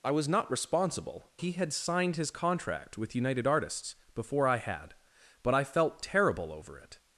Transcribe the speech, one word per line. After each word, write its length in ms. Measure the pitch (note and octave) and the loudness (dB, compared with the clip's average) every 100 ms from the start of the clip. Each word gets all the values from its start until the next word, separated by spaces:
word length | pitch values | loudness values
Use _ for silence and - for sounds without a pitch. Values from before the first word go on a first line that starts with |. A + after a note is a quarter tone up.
I 80 | B2+ | 2
was 160 | D3+ D3 | 2 2
not 220 | G3 - | 2 2
responsible, 800 | B2+ - D#3+ F#3 - - - - - | -4 0 2 2 -2 -8 -12 -16 -6
he 160 | F3+ | -6
had 220 | F3+ E3+ | -2 -2
signed 420 | - - F3 F3+ D#3+ | -2 0 2 2 0
his 140 | D3+ | -4
contract 680 | - E3+ F3+ - D2+ - - | 0 0 0 -2 -6 -6 -8
with 180 | A2 B2 | -4 0
United 320 | B2+ B2+ A#2+ | 0 2 2
Artists 480 | D3+ E2+ - - - - | 2 0 -8 -10 -16 -12
before 320 | - A2+ C#3+ C3 | -10 -2 2 2
I 120 | A#2+ | 2
had, 360 | A2 E2 D#2 - _ _ - _ | -2 -8 -10 -20 _ _ -20 _
but 120 | B2 | 2
I 100 | C3+ | 2
felt 380 | C3+ E3 D#3+ - | 2 2 2 0
terrible 500 | - F#3+ F#3+ F#2+ D#2+ | 0 4 4 2 -6
over 260 | D#2 D2 C#2+ | -10 -14 -18
it. 220 | - - _ | -18 -20 _